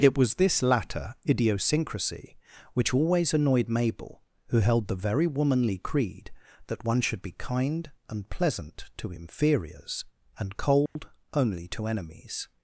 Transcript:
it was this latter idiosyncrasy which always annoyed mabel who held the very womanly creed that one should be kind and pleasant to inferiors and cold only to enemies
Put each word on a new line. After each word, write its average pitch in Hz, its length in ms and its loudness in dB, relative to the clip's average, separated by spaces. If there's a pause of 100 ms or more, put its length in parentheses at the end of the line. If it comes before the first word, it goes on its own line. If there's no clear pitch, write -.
it 139 160 6
was 127 180 2
this - 280 2
latter 120 500 -2 (160)
idiosyncrasy 110 1040 0 (380)
which - 180 0
always 165 440 2
annoyed 131 340 4
mabel 117 540 -2 (240)
who 120 100 2
held 113 300 4
the 92 160 -4
very 117 240 2
womanly 131 500 2
creed - 540 -4 (360)
that 113 200 -4
one 117 160 2
should - 200 -4
be - 220 -8
kind 143 480 -2 (160)
and 104 220 -8
pleasant - 680 -4
to 92 160 -8
inferiors 85 920 -2 (320)
and 95 180 -6
cold 143 540 0 (240)
only 95 420 0
to 107 100 -4
enemies 95 600 -8 (160)